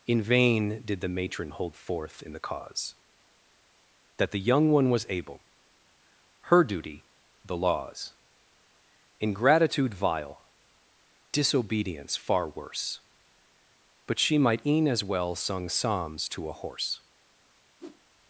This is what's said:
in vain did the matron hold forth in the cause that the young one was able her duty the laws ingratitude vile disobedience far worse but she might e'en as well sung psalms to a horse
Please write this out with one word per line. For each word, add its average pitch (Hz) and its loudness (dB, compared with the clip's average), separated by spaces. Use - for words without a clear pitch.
in 117 2
vain 110 4
did 101 -2
the 92 -2
matron 92 -4
hold 87 -6
forth - -8
in 78 -12
the 78 -10
cause - -8
that 95 0
the 104 -4
young 135 4
one 139 4
was 120 0
able 82 -6
her 175 8
duty 80 -4
the 92 -4
laws 82 -2
ingratitude 127 2
vile 80 -2
disobedience 107 0
far 90 0
worse - -10
but 117 -4
she 151 2
might 123 4
e'en 151 2
as 123 0
well 90 -2
sung 92 -4
psalms 87 -2
to 80 -6
a - -8
horse - -8